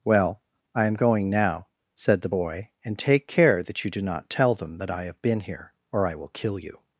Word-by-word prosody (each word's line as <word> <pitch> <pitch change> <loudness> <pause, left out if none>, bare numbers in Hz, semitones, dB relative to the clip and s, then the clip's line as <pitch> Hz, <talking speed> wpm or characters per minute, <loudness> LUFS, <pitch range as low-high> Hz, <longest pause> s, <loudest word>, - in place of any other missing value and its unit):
'Well, 100 -3 +3 0.3
I 110 -3 +3
am 110 0 +1
going 110 -3 +3
now,' 100 -4 +1 0.3
said - - +3
the - - -3
boy, 95 +3 -3
'and 110 -3 -6
take 140 0 +4
care 160 - +5
that 105 - -6
you 105 - -3
do 95 - -6
not 90 -5 -5
tell 125 -3 +4
them 80 -4 -11
that 95 +1 -6
I 90 -1 -5
have 85 -1 -12
been 115 -2 +1
here, 95 - -12 0.2
or - - +1
I - - -2
will - - -12
kill 100 -4 -5
you.' 85 - -14
100 Hz, 230 wpm, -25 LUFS, 90-110 Hz, 0.3 s, care